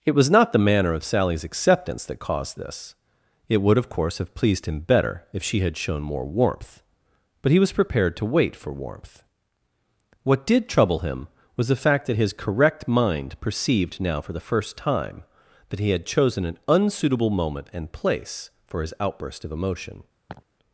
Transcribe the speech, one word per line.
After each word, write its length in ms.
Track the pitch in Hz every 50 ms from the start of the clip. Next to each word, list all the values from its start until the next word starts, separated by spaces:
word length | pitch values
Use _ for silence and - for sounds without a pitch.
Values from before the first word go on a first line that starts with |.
| _
It 120 | 160 143
was 160 | 143 131 139
not 200 | 185 226 240 -
the 80 | - 113
manner 360 | 101 104 104 101 92 87 82
of 80 | 80 -
Sally's 400 | - - 101 95 90 85 78 80
acceptance 600 | 82 - - - 180 180 - - - 65 57 -
that 120 | - 69
caused 400 | - - - 82 71 67 - -
this. 400 | - - - - - - - - _ _ _ _ _ _ _ _ _ _ _
It 120 | 117 104
would, 140 | 98 101 107
of 140 | 123 120 -
course, 280 | - - 80 82 - -
have 160 | 90 - _
pleased 320 | - - 110 98 - -
him 140 | 87 78 76
better 460 | 85 - 127 107 80 55 - 92 _ _ -
if 100 | 95 -
she 160 | - - 101
had 160 | 92 87 76
shown 260 | - - - 82 73
more 220 | 73 73 73 67 65
warmth, 580 | 71 80 107 127 101 - - - - - _ _ _ _ _ _ _ _ _ _ _ _ _
but 100 | - 135
he 80 | 151 185
was 140 | 196 190 -
prepared 420 | - 190 - - 120 95 87 85
to 100 | - 104
wait 300 | 107 135 170 127 85 -
for 160 | - - -
warmth. 520 | 71 69 67 58 50 - - - _ _ _ _ _ _ _ _ _ _ _ _ _ _ _ _ _ _ _ _ _ _ _
What 220 | 131 135 135 -
did 240 | - 226 247 214 -
trouble 300 | - - 113 90 87 69
him 280 | - 78 65 65 69 - _ _ _ _ _
was 100 | - 117
the 140 | 117 135 123
fact 240 | - 156 143 139 -
that 100 | - 117
his 200 | 107 110 98 -
correct 540 | - - 110 98 113 143 156 156 - -
mind 520 | - 117 120 120 101 82 73 69 67 - _
perceived 600 | - 110 - - - - 131 101 90 80 - -
now 220 | 98 90 78 73
for 120 | - - 82
the 60 | 82
first 380 | - - 120 110 98 - -
time 460 | - - 151 135 95 65 50 50 - - _ _ _ _ _ _ _ _ _
that 100 | - 92
he 100 | 104 104
had 160 | 95 85 82
chosen 400 | - - 156 139 127 - 101 90
an 140 | 82 82 _ _
unsuitable 640 | - 156 185 208 208 202 - - 143 131 117 117 110
moment 360 | 104 92 82 78 73 71 69 - -
and 180 | 90 80 76
place 600 | - - - 95 - 64 57 - - - - - _ _ _
for 140 | _ - 87
his 120 | 78 78 - _
outburst 440 | 101 95 - - - 67 - - -
of 80 | 80
emotion. 520 | 76 78 92 95 90 - - - - - - _ _ _ _ _ - - _ _ _ _ _ _